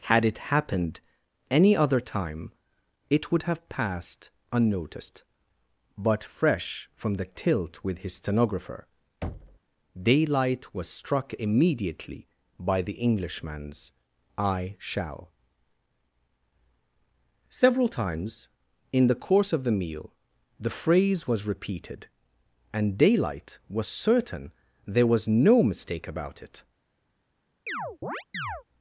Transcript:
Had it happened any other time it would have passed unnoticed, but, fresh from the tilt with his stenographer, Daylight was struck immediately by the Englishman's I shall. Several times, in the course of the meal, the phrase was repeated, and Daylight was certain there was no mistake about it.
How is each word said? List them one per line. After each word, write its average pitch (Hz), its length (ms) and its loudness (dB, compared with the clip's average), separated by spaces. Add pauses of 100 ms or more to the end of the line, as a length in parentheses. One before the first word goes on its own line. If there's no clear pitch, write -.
Had 113 240 4
it 107 120 0
happened 90 600 -2 (500)
any 185 260 6
other 139 240 4
time 82 520 -6 (580)
it 151 220 0
would 165 120 2
have 170 260 -4
passed - 600 -6 (220)
unnoticed, 104 720 -2 (720)
but, 107 260 0
fresh - 720 -2
from 104 200 -2
the 92 100 -4
tilt 101 580 -2
with 92 160 -4
his - 160 -6
stenographer, - 720 -2 (1120)
Daylight 131 760 0
was 90 140 -6
struck - 520 -4
immediately 113 880 0 (320)
by 95 220 0
the 92 120 -4
Englishman's 80 1000 -4 (460)
I 98 400 -2
shall. - 540 -8 (2250)
Several 254 380 4
times, 95 640 -4 (420)
in 131 160 6
the 120 80 4
course 196 380 2
of 139 100 -2
the 127 80 2
meal, 85 400 -2 (480)
the 113 100 -2
phrase 185 580 2
was 104 200 0
repeated, - 600 -6 (680)
and 107 240 0
Daylight 123 600 2 (120)
was 107 180 -2
certain 208 640 0 (340)
there 117 220 4
was 113 200 4
no 165 360 6
mistake 87 440 -2
about 78 360 -10
it. - 220 -18 (2250)